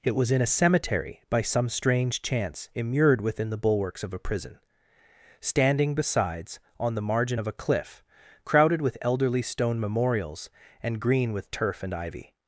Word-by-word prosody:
It - - 0
was 130 -2 +1
in 130 -1 +4
a 125 - +2
cemetery, 175 +7 +2
by 115 -1 +2
some 120 +4 +1
strange 125 0 +1
chance, 115 -8 -3
immured 130 +2 +3
within 110 0 -3
the 110 - -4
bulwarks 105 -4 -1
of - - -7
a - - -6
prison; - - -7 0.8
standing, 145 +1 +2
besides, 85 - -1 0.2
on 120 -1 -1
the 105 - -3
margin 120 +3 0
of 110 -1 -4
a 110 - -3
cliff, - - -3 0.4
crowded 155 +2 +5
with 130 -5 -1
elderly 125 0 +1
stone 115 0 -1
memorials, 110 -6 -2 0.3
and 115 -2 -4
green 125 -1 +2
with 100 -2 -7
turf - - -3
and 95 0 -5
ivy. 85 -7 -9
120 Hz, 170 wpm, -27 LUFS, 110-130 Hz, 0.8 s, crowded